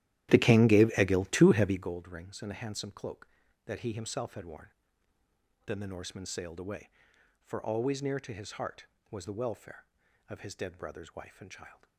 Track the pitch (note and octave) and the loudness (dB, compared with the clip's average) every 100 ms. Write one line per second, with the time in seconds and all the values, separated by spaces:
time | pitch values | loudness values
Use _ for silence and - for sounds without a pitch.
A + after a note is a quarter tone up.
0 | _ _ - A#2 - A2+ A2+ G#2 A2+ - | _ _ 4 6 8 8 10 8 6 4
1 | F#2+ F#2 G2 - F3+ A2+ F#2+ F#2 F#2 F2 | 2 2 0 6 6 8 2 0 -6 -10
2 | F2 E2+ F#2+ - G#2 F#2+ A2+ G#2 G#2 - | -12 -16 -16 -12 -12 -10 -10 -10 -12 -12
3 | A2 - - _ _ _ - G2 A#2+ G#2+ | -12 -12 -20 _ _ _ -12 -8 -8 -8
4 | A2+ - A#2+ A2 F2 D#2 - _ _ _ | -8 -8 -8 -12 -14 -16 -20 _ _ _
5 | _ _ _ _ _ _ - G2+ G2+ F2+ | _ _ _ _ _ _ -10 -8 -8 -10
6 | F2+ G2 F#2 - F2 E2+ F#2 G2+ - _ | -12 -12 -10 -10 -10 -12 -10 -12 -14 _
7 | _ _ _ _ _ A2+ - A2 B2+ C3+ | _ _ _ _ _ -8 -4 -2 -2 -2
8 | C#3 C#3 - A2+ G#2 - A2 - - _ | -4 -6 -8 -12 -12 -8 -8 -10 -20 _
9 | _ G#2+ G2 G2+ B2 G#2 - - _ _ | _ -12 -10 -6 -6 -8 -14 -20 _ _
10 | _ _ _ A2 G2+ - F#2+ F2 E2 F2 | _ _ _ -14 -14 -8 -10 -8 -12 -12
11 | E2+ - - _ F#2+ - - - _ | -14 -16 -16 _ -20 -18 -20 -20 _